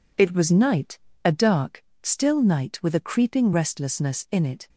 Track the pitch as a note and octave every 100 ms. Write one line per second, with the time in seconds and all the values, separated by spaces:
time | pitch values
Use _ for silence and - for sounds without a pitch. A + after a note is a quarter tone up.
0 | _ - F#3 F3+ E3 F3 C4+ F3+ - -
1 | - - F3+ D#3 A3 E3 C3 - _ _
2 | - - C#4 D4+ A3 D3+ C3 - E3+ D#3+
3 | - - A#3+ C4+ A#3 F3 D#3 - C#3 -
4 | C#3+ B2+ - G3 C#3+ C3 -